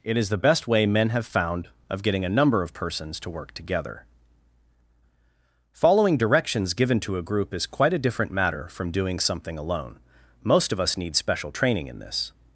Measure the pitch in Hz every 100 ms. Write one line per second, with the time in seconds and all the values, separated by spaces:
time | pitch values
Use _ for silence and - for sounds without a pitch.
0 | 110 117 101 101 139 160 - 110 104 107
1 | 113 120 117 101 85 87 87 _ _ 98
2 | 104 98 90 110 147 110 85 - 85 -
3 | 78 78 - 82 71 - 85 87 65 55
4 | - _ _ _ _ _ _ _ _ _
5 | _ _ _ _ _ _ _ - 160 202
6 | 208 143 113 151 - 117 92 87 127 120
7 | 98 92 82 104 95 90 - - 143 175
8 | 123 - 110 95 92 76 - - 87 92
9 | 92 87 - 85 82 78 76 85 62 -
10 | _ _ _ _ 107 170 - 95 90 -
11 | 85 78 - 80 76 - 131 104 67 57
12 | 50 - - _ _